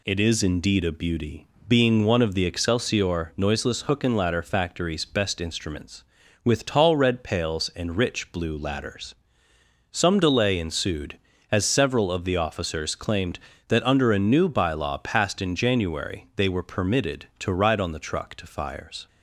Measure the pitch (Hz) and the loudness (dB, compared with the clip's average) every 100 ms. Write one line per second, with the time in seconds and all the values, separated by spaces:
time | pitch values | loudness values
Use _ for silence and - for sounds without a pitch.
0 | - 98 107 113 98 90 95 98 85 78 | -2 2 2 4 2 2 2 2 0 -2
1 | 85 82 78 80 _ _ - 120 117 110 | -4 -4 -6 -12 _ _ 2 4 6 4
2 | 104 120 113 92 87 - - 120 - 110 | 4 4 4 2 -2 -2 0 0 0 0
3 | 92 85 80 - 98 110 127 113 - 143 | 0 -2 -4 -2 0 2 0 -2 -2 -2
4 | 131 113 87 85 - 101 87 - 85 76 | 0 0 0 -2 -2 -2 -2 -4 -6 -4
5 | - 101 98 - 85 - 78 73 - - | -4 -2 -2 -4 -8 -8 -10 -12 -14 -20
6 | _ _ _ _ 120 110 - 143 165 151 | _ _ _ _ 0 0 0 4 4 4
7 | 131 123 - 95 80 80 - - 87 85 | 2 0 -4 -2 -2 -4 -6 -6 -4 0
8 | 123 - - 87 82 76 76 71 65 - | 0 -2 -10 -6 -6 -6 -6 -8 -10 -14
9 | - - _ _ _ _ _ _ _ - | -18 -18 _ _ _ _ _ _ _ 2
10 | 170 202 160 127 104 90 80 - 101 80 | 2 4 4 4 4 2 -2 -4 -2 -4
11 | 71 - _ _ _ 107 - - 139 127 | -6 -14 _ _ _ 0 2 2 2 2
12 | 95 90 90 90 80 - 85 80 76 - | 0 -2 -2 -2 -2 -4 -6 -4 -6 -6
13 | - 104 90 80 - _ _ 113 123 135 | -2 -2 -2 -6 -16 _ _ 2 4 4
14 | 123 101 101 143 185 110 87 78 71 69 | 4 4 4 4 2 2 0 -2 -4 -4
15 | - 117 101 - 92 90 120 127 95 73 | -2 0 0 -2 -6 -2 0 2 0 -4
16 | - - - - 98 90 85 - 92 127 | -8 -12 -12 -2 0 0 -4 -4 0 0
17 | 80 71 - _ - 90 104 110 90 78 | -2 -8 -14 _ -4 2 2 2 -2 -6
18 | - 85 - - - - 71 69 - - | -6 -8 -8 -16 -14 -8 -8 -10 -14 -18
19 | - _ | -18 _